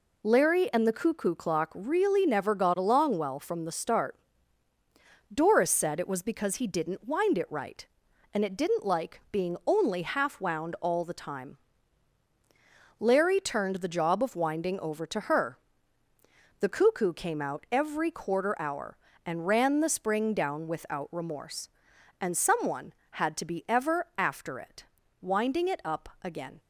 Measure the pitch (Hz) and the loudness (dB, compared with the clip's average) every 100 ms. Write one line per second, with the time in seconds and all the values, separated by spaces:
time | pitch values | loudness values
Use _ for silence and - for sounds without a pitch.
0 | _ _ 214 240 311 349 370 233 220 220 | _ _ 4 6 6 4 2 2 2 2
1 | 330 320 190 165 180 156 156 165 208 349 | 0 2 0 0 0 0 0 -6 -2 0
2 | 403 392 370 202 190 202 185 180 185 254 | 2 4 4 2 2 2 2 2 4 4
3 | 311 180 143 139 - 170 165 - - 220 | 4 0 -2 -6 -6 -6 -6 -6 0 0
4 | 135 - _ _ _ _ _ _ _ _ | 0 -8 _ _ _ _ _ _ _ _
5 | _ _ _ 202 349 440 180 - 160 151 | _ _ _ 4 6 6 4 0 0 -2
6 | 180 185 202 - 202 - 240 175 156 190 | -4 -4 -4 -4 -4 -2 -4 -2 -4 -6
7 | 220 311 427 208 - 147 113 - - _ | -4 0 2 2 0 -6 -8 -14 -20 _
8 | _ _ _ 208 208 190 339 453 202 170 | _ _ _ -2 -2 0 0 0 2 0
9 | 175 - _ 208 180 175 - 403 311 180 | -2 -14 _ -2 -2 -2 2 4 4 0
10 | 156 277 285 - 185 160 165 - 170 170 | -4 -2 -2 -2 -4 -2 -6 -4 -2 -2
11 | 170 - - 139 131 147 _ _ _ _ | -4 -8 -8 -10 -10 -18 _ _ _ _
12 | _ _ _ _ _ _ _ _ - _ | _ _ _ _ _ _ _ _ -20 _
13 | 214 269 339 392 - 220 190 190 180 165 | 4 4 4 2 0 -2 -2 -4 -4 0
14 | 160 185 262 180 160 160 175 190 160 151 | 2 2 0 -2 -2 -2 -4 -4 -6 -8
15 | 160 214 - 311 127 - _ _ _ _ | -6 -6 0 0 0 -8 _ _ _ _
16 | _ _ _ _ _ _ 202 - 427 440 | _ _ _ _ _ _ -4 4 4 4
17 | 190 156 175 156 143 147 - 254 302 302 | -2 0 -6 -4 -4 -6 -2 -2 0 -2
18 | 330 - - 190 190 - 147 143 62 - | -4 -4 -4 -2 -2 -2 -4 -6 -10 -16
19 | _ _ 180 170 170 220 262 294 311 - | _ _ -6 -4 2 2 4 2 2 0
20 | 220 214 220 190 147 147 160 165 - 147 | 0 0 0 0 -2 -4 -6 -6 -6 -8
21 | 143 170 170 143 - - - _ _ _ | -6 -6 -6 -8 -8 -12 -14 _ _ _
22 | - _ 180 170 - 453 277 131 139 _ | -20 _ -4 2 4 4 2 -4 -8 _
23 | _ - 160 156 165 170 - 240 277 339 | _ -2 -2 -2 -8 -8 0 0 2 -2
24 | - - 170 - - 127 - - - _ | -4 -2 -2 -2 -12 -12 -12 -20 -20 _
25 | _ _ 185 196 247 294 359 381 160 156 | _ _ -2 0 2 0 -2 -2 -4 -6
26 | - - 180 156 131 - | -8 -12 -10 -10 -12 -14